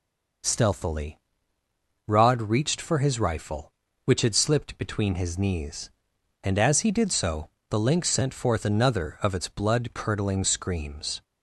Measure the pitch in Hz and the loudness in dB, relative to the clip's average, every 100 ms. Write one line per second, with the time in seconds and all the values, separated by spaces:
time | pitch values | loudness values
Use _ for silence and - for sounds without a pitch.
0 | _ _ _ _ - - 113 95 87 76 | _ _ _ _ -6 2 2 2 -4 -4
1 | 73 - _ _ _ _ _ _ _ _ | -8 -12 _ _ _ _ _ _ _ _
2 | - 107 117 123 104 117 - - - 160 | 0 6 6 4 0 0 0 -6 -2 0
3 | 143 117 95 80 - 73 - _ _ _ | 0 2 0 -2 -6 -10 -10 _ _ _
4 | - 123 120 - - 147 - - - - | 0 2 2 2 2 0 0 -10 -6 -2
5 | 104 87 90 85 98 87 73 - - _ | 0 0 -4 0 0 0 -4 -10 -14 _
6 | _ _ _ _ 98 95 120 151 226 202 | _ _ _ _ -2 4 4 4 2 2
7 | 214 - 90 78 78 _ _ 110 113 175 | 0 0 -2 -4 -8 _ _ 0 2 2
8 | - - 131 - 127 110 107 104 127 104 | 0 0 -2 -2 0 0 2 2 2 2
9 | 76 - 104 92 - - 104 120 117 - | -4 -2 -2 -2 -6 -2 0 0 -2 -6
10 | - 104 101 98 92 - - 87 73 73 | -4 -2 0 0 0 -2 -4 -4 -6 -10
11 | - - _ _ | -10 -10 _ _